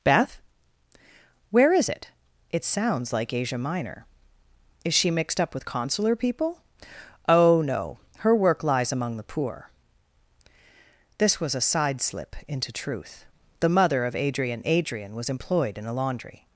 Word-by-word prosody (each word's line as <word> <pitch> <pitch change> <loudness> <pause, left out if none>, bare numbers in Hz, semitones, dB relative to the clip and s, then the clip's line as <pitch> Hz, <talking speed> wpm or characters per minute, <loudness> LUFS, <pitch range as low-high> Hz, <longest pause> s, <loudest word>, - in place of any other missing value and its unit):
"Beth? - - +4 1.1
Where 260 +9 +7
is 370 - +4
it? - - -7 0.4
It 170 - -2
sounds 205 - -1
like 115 +1 -2
Asia 125 0 -3
Minor. 165 +8 -6 0.8
Is 165 -1 0
she 180 - +5
mixed 165 +2 -1
up 175 - 0
with 130 - -9
Consular 205 - 0
people?" 250 +9 -3 0.7
"Oh, 170 0 +7
no. 135 -4 -4 0.2
Her 220 +2 +4
work 185 -9 +3
lies 135 -3 +1
among 120 -3 -3
the 110 - -13
poor." - - -6 1.5
This 210 -3 +3
was 160 -4 -1
a 130 - -3
side 140 -2 +2
slip - - -4
into 140 -4 -4
truth. - - -8 0.3
The 165 - +3
mother 170 -9 +4
of 120 - -4
Adrian 125 -4 -2
Adrian 120 -11 -1
was 120 +3 -4
employed 130 - -2
in 105 - -10
a 115 - -5
laundry. 130 -1 -5
145 Hz, 150 wpm, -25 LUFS, 125-180 Hz, 1.5 s, Where